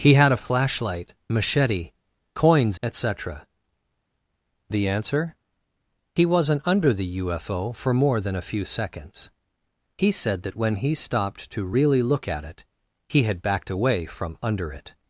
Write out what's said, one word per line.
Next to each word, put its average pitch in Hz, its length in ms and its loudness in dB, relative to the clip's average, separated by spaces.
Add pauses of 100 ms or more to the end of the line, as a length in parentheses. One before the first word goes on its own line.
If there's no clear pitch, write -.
He 143 140 8
had 143 160 6
a 123 60 2
flashlight, 120 760 -2 (160)
machete, 113 600 0 (420)
coins 143 480 4
et 120 120 -4
cetera. 95 520 -4 (1200)
The 101 180 0
answer 139 460 -2 (800)
he 170 100 4
wasn't 156 420 2
under 175 280 2
the 95 100 -2 (160)
U 90 100 -2
F 85 200 -6
O 98 220 -4
for 127 200 -2
more 127 280 2
than 95 140 -4
a 90 140 -6
few 101 160 -4
seconds. - 640 -8 (720)
He 202 140 2
said 95 320 -2
that 98 120 -8
when 110 200 0
he 139 180 -2
stopped - 560 -4
to 98 260 -4
really 139 260 4
look 127 280 0
at 76 160 -6
it - 180 -14 (420)
he 143 180 2
had 104 200 -2
backed 98 260 -2
away 98 360 0
from 82 360 -8
under 95 300 -2
it. - 240 -16 (160)